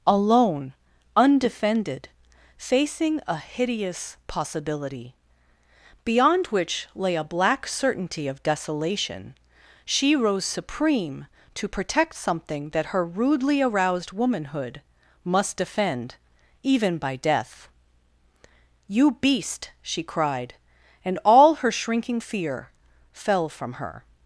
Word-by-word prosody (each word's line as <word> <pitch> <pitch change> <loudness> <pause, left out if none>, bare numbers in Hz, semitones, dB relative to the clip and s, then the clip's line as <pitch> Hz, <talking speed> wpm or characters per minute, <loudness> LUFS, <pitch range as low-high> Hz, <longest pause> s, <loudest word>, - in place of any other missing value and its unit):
Alone, 200 - +4 0.4
undefended, 220 - +3 0.5
facing 305 +3 0
a 170 - -2
hideous 210 - -4
possibility, 145 -6 -6 0.9
beyond 295 +10 +4
which 180 -6 -2
lay 190 -2 -1
a 155 - -2
black 185 - +1
certainty 180 - -2
of 135 0 -7
desolation, 155 +4 -3 0.5
she 285 +2 +4
rose 205 -8 +1
supreme 180 - -2 0.3
to 205 - -5
protect 310 - 0
something 155 -5 -5
that 155 0 -2
her 185 -3 0
rudely 270 - +1
aroused 185 -8 +1
womanhood 155 - -3 0.4
must 190 +3 0
defend, 180 - -2 0.5
even 225 -10 +2
by 135 -4 -5
death! 155 +3 -2 1.2
"You 245 +5 +4
beast!" 270 0 0
she 170 - -4
cried, 140 -8 -3 0.5
and 185 0 -3
all 275 +9 +10
her 240 -6 0
shrinking 230 +1 -2
fear 170 - -6 0.4
fell 180 - 0
from 125 -4 -10
her. - - -11
190 Hz, 105 wpm, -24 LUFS, 155-245 Hz, 1.2 s, all